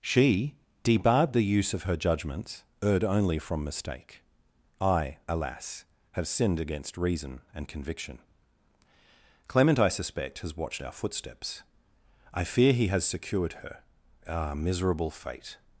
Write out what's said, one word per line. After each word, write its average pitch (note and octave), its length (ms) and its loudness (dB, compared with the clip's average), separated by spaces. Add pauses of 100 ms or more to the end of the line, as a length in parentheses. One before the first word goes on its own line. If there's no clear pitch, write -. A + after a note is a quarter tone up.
She, B2+ 540 4 (280)
debarred A#2+ 500 4
the A#2 100 4
use G2+ 300 2
of F2+ 100 -4
her F2+ 120 0
judgments, D#2+ 680 -2 (180)
erred G2+ 220 2
only F#2+ 360 2
from D2+ 240 -4
mistake; - 600 -10 (580)
I, E2+ 360 2 (120)
alas! D2+ 560 -6 (280)
have F2 140 -4
sinned F#2+ 320 0
against D2+ 380 -6
reason C#2+ 440 -2 (120)
and D2+ 140 -8
conviction! C#2 520 -10 (1300)
Clement, C3+ 320 6
I G2+ 100 6
suspect, - 500 -6
has D#2 180 -8
watched - 240 -8
our C2+ 100 -10
footsteps. - 720 -8 (680)
I F2 100 -2
fear B2+ 300 4
he A#2+ 140 2
has F#2 180 0
secured F2 480 -4
her. - 300 -16 (440)
Ah, E2 280 -4
miserable E2+ 560 0
fate! - 460 -14 (240)